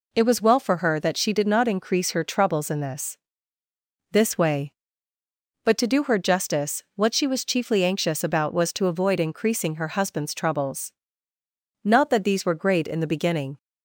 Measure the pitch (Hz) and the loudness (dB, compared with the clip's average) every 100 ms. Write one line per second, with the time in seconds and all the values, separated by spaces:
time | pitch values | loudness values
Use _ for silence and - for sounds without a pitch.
0 | _ - 226 240 220 262 - 175 175 156 | _ 0 2 4 4 4 2 0 2 0
1 | 160 143 - 202 208 214 247 190 - 180 | -2 -2 0 0 2 2 2 -2 -2 -2
2 | 180 170 160 - 196 156 147 151 139 131 | 0 -4 -4 0 2 0 -2 -4 -4 -8
3 | - - _ _ _ _ _ _ _ _ | -10 -12 _ _ _ _ _ _ _ _
4 | _ 208 220 - 160 143 143 _ _ _ | _ 2 2 2 0 0 -6 _ _ _
5 | _ _ _ _ _ _ - 220 226 269 | _ _ _ _ _ _ 0 0 2 0
6 | 277 214 180 185 - 151 147 - _ - | 2 0 2 0 0 -2 -2 -8 _ 0
7 | 220 - 285 262 - 247 240 202 180 190 | 0 2 -2 -2 -2 -4 0 2 2 0
8 | 170 156 165 160 151 - 170 - 185 170 | -2 -2 -2 0 0 0 -2 0 -2 0
9 | 190 175 160 - 220 226 165 156 156 - | 0 0 -2 -2 -2 -2 -4 -4 -4 -2
10 | 196 151 147 - 165 147 139 135 - _ | -2 -4 -6 -4 -2 -2 -4 -6 -12 _
11 | _ _ _ _ _ _ _ _ 202 233 | _ _ _ _ _ _ _ _ 2 4
12 | 294 233 196 196 - 165 190 180 147 165 | 4 2 2 0 0 0 0 0 0 -4
13 | 156 156 170 165 135 143 _ _ | -2 0 0 -2 -4 -10 _ _